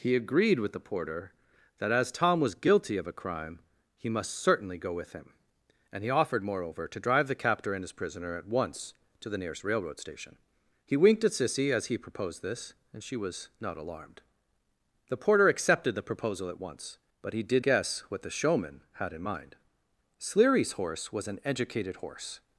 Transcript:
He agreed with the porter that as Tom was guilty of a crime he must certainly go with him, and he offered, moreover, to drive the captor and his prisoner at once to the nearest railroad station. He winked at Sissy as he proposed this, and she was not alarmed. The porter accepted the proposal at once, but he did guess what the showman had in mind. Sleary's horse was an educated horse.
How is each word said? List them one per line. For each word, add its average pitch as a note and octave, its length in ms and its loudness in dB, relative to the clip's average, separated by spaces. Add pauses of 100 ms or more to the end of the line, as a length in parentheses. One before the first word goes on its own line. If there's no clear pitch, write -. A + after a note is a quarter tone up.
He B2+ 140 2
agreed C#3 440 4
with G#2 140 -2
the F#2 60 -8
porter F2 540 -6 (440)
that G#2 140 0
as A#2+ 200 2
Tom F3 280 4
was B2+ 160 2
guilty E3+ 420 4
of F2+ 80 -4
a E2+ 80 -8
crime D#2+ 460 -8 (360)
he - 140 -6
must A2 240 -2
certainly G2 460 0
go F2+ 120 -4
with F2 220 -6
him, D#2+ 200 -14 (580)
and G2 120 -8
he A2+ 60 -2
offered, C3+ 340 2
moreover, F2 440 -4
to - 120 -10
drive C3 280 2
the C3 80 -2
captor G#2+ 400 0
and F#2+ 80 -6
his F2 80 -10
prisoner F2 440 -6
at F2 120 -10
once G#2+ 480 -2 (240)
to - 100 -10
the G#2 80 -2
nearest F2 260 -6
railroad F#2+ 360 -2
station. - 380 -14 (500)
He C#3 100 2
winked G#3+ 260 8
at G#3+ 100 2
Sissy C3+ 380 0
as A2 140 0
he A2+ 140 -2
proposed - 420 -8
this, - 320 -8 (180)
and G#2+ 120 -12
she - 120 -8
was G2 340 -6 (100)
not F#2 180 -6
alarmed. D#2 460 -12 (840)
The B2+ 80 -2
porter G3+ 300 6
accepted D#3 460 4
the G2 80 -2
proposal G2 480 -4
at E2+ 100 -10
once, - 380 -12 (240)
but G2 120 -6
he A2 100 -2
did B2 200 2
guess B2 460 2
what - 160 -8
the E2+ 60 -8
showman F2+ 520 0 (120)
had F2 200 -6
in D#2+ 80 -10
mind. D#2 320 -8 (640)
Sleary's A3+ 540 4
horse E2 400 -4
was G#2 160 -4
an G2+ 160 -8
educated A#2+ 540 -2
horse. - 420 -12 (180)